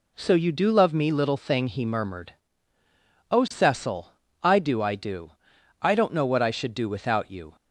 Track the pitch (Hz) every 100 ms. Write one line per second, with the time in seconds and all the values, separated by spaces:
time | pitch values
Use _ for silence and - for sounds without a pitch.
0 | _ - - 180 170 143 208 220 185 156
1 | 151 147 143 139 - 131 127 139 113 113
2 | 104 90 87 _ _ _ _ _ _ _
3 | _ _ _ 233 254 - 165 123 127 90
4 | - _ _ _ 175 202 151 113 104 104
5 | 107 92 82 _ _ _ _ _ 170 208
6 | 214 160 135 127 117 110 131 107 110 101
7 | 123 107 - 95 78 _ _